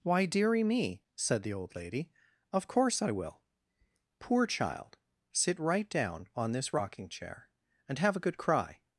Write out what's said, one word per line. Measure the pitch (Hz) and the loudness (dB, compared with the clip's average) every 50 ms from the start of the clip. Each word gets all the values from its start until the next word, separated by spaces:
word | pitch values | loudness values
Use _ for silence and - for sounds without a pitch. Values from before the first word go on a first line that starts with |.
| _ | _
"Why, | 175 175 180 196 | 4 4 4 4
dearie | 170 170 196 208 226 233 226 220 | 2 2 2 4 4 4 4 4
me!" | 214 233 254 175 95 90 - _ _ _ | 2 2 2 0 0 -2 -6 _ _ _
said | - - - 131 107 101 | -6 0 0 0 0 0
the | 107 101 | -2 -4
old | 98 90 87 - | -4 -6 -8 -10
lady. | 90 87 85 104 127 165 _ _ _ _ _ _ _ _ _ | -12 -10 -6 -6 -6 -6 _ _ _ _ _ _ _ _ _
"Of | - 190 - | -2 -2 -2
course | - - 254 262 254 - - | 2 2 2 4 4 2 0
I | 214 180 | 0 0
will. | 107 95 85 78 - _ _ _ _ _ _ _ _ _ _ _ _ _ _ _ _ _ | 0 -2 -4 -6 -10 _ _ _ _ _ _ _ _ _ _ _ _ _ _ _ _ _
Poor | - - 240 247 240 | -4 0 2 2 2
child; | - - - 113 82 67 - - - - _ _ _ _ _ _ _ | 2 0 -2 -2 -2 -2 -6 -12 -16 -20 _ _ _ _ _ _ _
sit | _ - - 180 175 175 | _ 0 0 0 0 0
right | 156 160 175 202 214 _ | 0 0 2 0 0 _
down | - 160 120 101 85 80 92 _ _ | 0 0 0 0 -2 -6 -12 _ _
on | 123 113 113 | -2 -2 0
this | 117 131 127 - - | 0 -2 -2 0 0
rocking | - 101 98 - - 95 90 | 0 -2 -2 -6 -12 -12 -12
chair, | - - 87 85 - - - _ _ _ _ _ _ _ _ | -12 -12 -12 -12 -12 -14 -18 _ _ _ _ _ _ _ _
and | - 139 | -8 -2
have | 131 175 208 190 | 2 2 2 2
a | 190 | 2
good | - 180 170 | -2 -2 -4
cry. | - - - 160 131 90 - - _ _ _ _ | 0 0 2 2 2 0 -2 -10 _ _ _ _